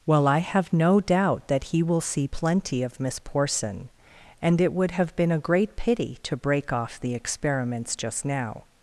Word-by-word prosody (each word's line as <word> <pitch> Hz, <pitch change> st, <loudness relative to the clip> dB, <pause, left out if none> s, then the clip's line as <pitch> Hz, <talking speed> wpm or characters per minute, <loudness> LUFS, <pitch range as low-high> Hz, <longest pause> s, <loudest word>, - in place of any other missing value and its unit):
Well, 150 Hz, -2 st, +5 dB
I 140 Hz, +2 st, +5 dB
have 190 Hz, +2 st, 0 dB
no 175 Hz, +4 st, +6 dB
doubt 185 Hz, -1 st, +1 dB
that 135 Hz, -2 st, 0 dB
he 165 Hz, 0 st, +1 dB
will 170 Hz, 0 st, +1 dB
see 145 Hz, -3 st, -1 dB
plenty 165 Hz, -3 st, -1 dB
of 125 Hz, +1 st, -9 dB
Miss 130 Hz, -1 st, -3 dB
Porson, 130 Hz, -5 st, -2 dB, 0.5 s
and 170 Hz, +1 st, +3 dB
it 180 Hz, -1 st, +4 dB
would 185 Hz, -1 st, 0 dB
have 180 Hz, -2 st, -1 dB
been 170 Hz, -1 st, +3 dB
a 160 Hz, -, +2 dB
great 175 Hz, +7 st, +1 dB
pity 235 Hz, 0 st, -2 dB
to -, -, -4 dB
break 140 Hz, +1 st, -1 dB
off 120 Hz, -1 st, -4 dB
the 125 Hz, -1 st, -4 dB
experiments 120 Hz, -1 st, -2 dB
just 115 Hz, +3 st, -4 dB
now." 135 Hz, -6 st, -4 dB
155 Hz, 190 wpm, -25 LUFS, 130-175 Hz, 0.5 s, no